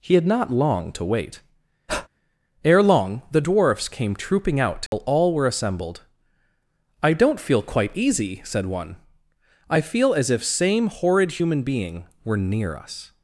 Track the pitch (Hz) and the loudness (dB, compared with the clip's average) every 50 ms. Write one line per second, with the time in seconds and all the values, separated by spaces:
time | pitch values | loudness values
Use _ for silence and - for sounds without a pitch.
0 | - - 180 180 165 180 220 247 240 - 127 120 143 156 117 90 80 85 - - | 2 4 4 4 4 2 0 0 0 0 0 2 2 2 0 -2 -4 -8 -8 -6
1 | 87 87 113 113 82 - - - _ _ _ _ _ _ _ _ _ - - - | -2 -2 -2 -2 -4 -6 -14 -20 _ _ _ _ _ _ _ _ _ -10 -8 -8
2 | - _ _ _ _ _ _ _ _ _ _ _ - 151 170 196 208 202 185 135 | -8 _ _ _ _ _ _ _ _ _ _ _ 2 4 4 6 6 6 4 4
3 | 95 95 101 123 - - 143 156 147 165 190 214 185 139 104 - - - - - | 2 -2 -6 -10 -10 -2 0 0 0 2 2 4 4 2 2 0 -4 -10 -6 -4
4 | 120 101 98 - - - 185 196 196 190 147 139 131 101 82 - - - 110 107 | -4 -4 -4 -4 -2 -2 -2 0 0 0 0 0 0 -2 -2 -6 -6 -6 -6 -6
5 | - 127 139 156 175 180 165 151 139 123 110 - 120 104 92 90 90 82 87 - | -2 0 2 2 2 2 2 0 0 0 -2 -2 -4 -4 -4 -4 -6 -10 -10 -14
6 | _ _ _ _ _ _ _ _ _ _ _ _ _ _ _ _ _ _ _ _ | _ _ _ _ _ _ _ _ _ _ _ _ _ _ _ _ _ _ _ _
7 | - 151 160 160 226 285 208 202 - - 139 107 - - - 120 101 101 - 180 | 0 0 4 4 4 4 4 0 0 2 2 2 2 0 0 0 0 0 -2 0
8 | 240 277 226 - 110 95 92 - - - - 104 95 95 92 90 82 80 95 - | 0 0 0 0 -2 -4 -6 -12 -12 -4 -4 -4 -2 -2 -6 -6 -8 -10 -14 -18
9 | _ _ _ _ _ _ _ _ _ _ _ _ _ _ 160 160 151 - - 233 | _ _ _ _ _ _ _ _ _ _ _ _ _ _ 0 0 0 0 0 2
10 | 262 269 220 151 123 135 123 113 - - - - 175 185 208 226 233 202 - - | 2 2 2 2 2 2 0 0 0 -4 -2 0 0 2 2 0 0 -2 -4 -2
11 | - 180 185 196 190 170 - - 170 170 160 143 123 131 135 120 95 85 85 87 | 0 2 4 2 2 0 0 -2 -2 0 0 -2 -2 -2 -2 -4 -4 -6 -8 -12
12 | 87 _ _ _ _ 113 110 101 95 92 101 113 107 87 76 - - - - - | -14 _ _ _ _ -2 -2 0 0 0 0 -2 -2 -4 -6 -8 -12 -16 -16 -18
13 | - - _ _ | -18 -20 _ _